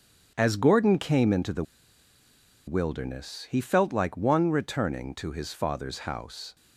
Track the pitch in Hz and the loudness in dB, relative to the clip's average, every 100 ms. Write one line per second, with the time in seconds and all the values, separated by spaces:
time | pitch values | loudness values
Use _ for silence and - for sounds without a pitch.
0 | _ _ _ - 113 104 131 220 214 180 | _ _ _ 0 0 4 4 6 6 2
1 | - 147 113 98 90 85 80 _ _ _ | 4 4 4 4 0 -4 -6 _ _ _
2 | _ _ _ _ _ _ - 87 82 67 | _ _ _ _ _ _ -4 -2 -2 -2
3 | 65 65 - - - 127 - 185 196 113 | -8 -8 -12 -16 -4 -4 2 2 2 0
4 | 90 - 113 156 170 156 107 - 98 65 | -2 -2 2 2 2 0 -2 -2 -2 -2
5 | 65 69 85 76 73 - 82 69 65 - | -8 -8 -8 -6 -10 -4 -4 -2 -8 -8
6 | - 62 - - - - _ | -8 -8 -10 -16 -18 -20 _